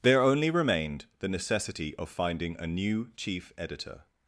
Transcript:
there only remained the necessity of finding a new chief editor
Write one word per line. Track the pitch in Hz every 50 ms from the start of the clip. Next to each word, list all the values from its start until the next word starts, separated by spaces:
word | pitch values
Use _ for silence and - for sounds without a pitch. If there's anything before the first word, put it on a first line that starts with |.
| -
there | 123 131 131
only | 127 135 139 147 151 160
remained | 160 175 160 127 92 80 80 76 73 71 - _ _ _
the | -
necessity | 95 95 92 - - 113 104 - - - - 80 76 -
of | - 87 -
finding | - - 87 87 85 80 85 82 82
a | - 85
new | 82 85 90 98 104 107 110 117 113 _
chief | - - 110 95 87 - - -
editor | - 85 76 76 - - - - - _ _ _ _ _